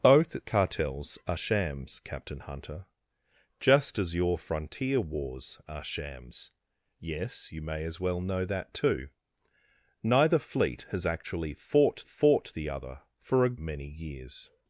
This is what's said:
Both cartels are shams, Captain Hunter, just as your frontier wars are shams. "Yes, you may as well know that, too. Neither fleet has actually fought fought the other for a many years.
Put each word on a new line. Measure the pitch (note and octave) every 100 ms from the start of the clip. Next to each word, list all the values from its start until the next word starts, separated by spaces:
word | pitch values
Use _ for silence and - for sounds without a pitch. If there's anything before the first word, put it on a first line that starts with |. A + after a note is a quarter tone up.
Both | B2+ C#3+ E3 -
cartels | - G#2+ F#2 - D2+ C#2 C#2+ - -
are |
shams, | E2+ - G#2 E2+ C#2 C2+ -
Captain | - C#2 - C#2
Hunter, | C#2 C#2+ - D2+ - _ _ _ _ _ _ _
just | B2+ C#3 - -
as | F2
your | E2+ F2 F2
frontier | - D#2 D#2 - C3 C3+
wars | E2+ D#2 C#2 C2 - - -
are | D2+
shams. | - - C#2+ C2 B1 - - _ _ _ _ _
"Yes, | E2 D#2 G#2+ - -
you | D#2+
may | D#2 D#2
as | D#2+ E2
well | F#2 F2+
know | F#2 F#2
that, | F#2 F#2+ -
too. | - C#3+ D2+ C2+ _ _ _ _ _ _ _ _ _
Neither | A2 B2+ D#3 D#3
fleet | - C3+ E2+ A#1+ -
has | F#2
actually | E2+ E2 - E2+ D#2+
fought | D2+ - D3 C#3 -
fought | - - D3 C#3 -
the | - D2
other | C#2+ C2 C2+ _ _
for | - C3
a | B2+ A#2+
many | D#2+ C#2+ C#2+
years. | D2+ D#2+ C2+ B1+ - - _